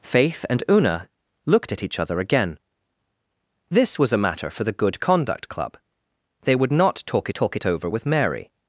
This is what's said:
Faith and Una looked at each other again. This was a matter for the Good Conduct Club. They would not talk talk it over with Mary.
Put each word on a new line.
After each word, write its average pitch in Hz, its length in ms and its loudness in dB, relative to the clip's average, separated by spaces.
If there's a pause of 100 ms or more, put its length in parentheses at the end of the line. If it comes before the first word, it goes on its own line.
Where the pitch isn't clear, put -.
Faith 139 480 0
and 123 200 0
Una 110 380 2 (380)
looked 202 260 0
at 104 120 -4
each - 160 -6
other 85 200 -2
again. 95 380 -2 (1120)
This 220 280 2
was 135 140 2
a 117 60 2
matter 90 320 -2
for - 140 -6
the 110 80 0
Good 101 280 -2
Conduct 165 480 0
Club. - 300 -8 (680)
They 131 120 4
would 127 160 2
not 165 340 2
talk - 280 -2
talk - 220 -2
it - 100 -4
over 87 240 0
with 110 180 -4
Mary. 110 460 -2 (180)